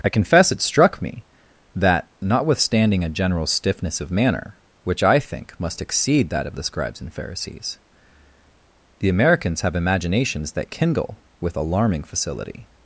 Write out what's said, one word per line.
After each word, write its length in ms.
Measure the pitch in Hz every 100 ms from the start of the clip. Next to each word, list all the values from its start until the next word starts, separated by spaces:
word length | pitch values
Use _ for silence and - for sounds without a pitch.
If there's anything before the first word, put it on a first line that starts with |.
I 60 | -
confess 420 | 110 98 170 185
it 100 | -
struck 400 | - - 185 -
me, 220 | - 117 - _ _ _ _
that 340 | 95 92 85 - _
notwithstanding 800 | 95 120 151 135 - 113 110 98
a 60 | 85
general 360 | 80 92 87
stiffness 560 | 78 - 95 - 87 -
of 100 | 76
manner, 460 | 90 127 85 - - _ _
which 200 | - 90
I 160 | 98 139
think 340 | - - - -
must 220 | 85 -
exceed 480 | - - - 147 85
that 180 | 76 67
of 80 |
the 80 | -
Scribes 380 | - - 62 -
and 120 | -
Pharisees, 640 | - - 92 - - - - _ _ _ _ _ _ _ _ _ _ _ _
the 100 | 95
Americans 520 | 90 143 170 90 80
have 140 | 92
imaginations 760 | 85 87 95 85 101 135 78 76
that 180 | - -
kindle 460 | - 165 151 - - _ _
with 180 | 85 78
alarming 460 | 80 90 113 80
facility. 640 | - - - 64 - - - _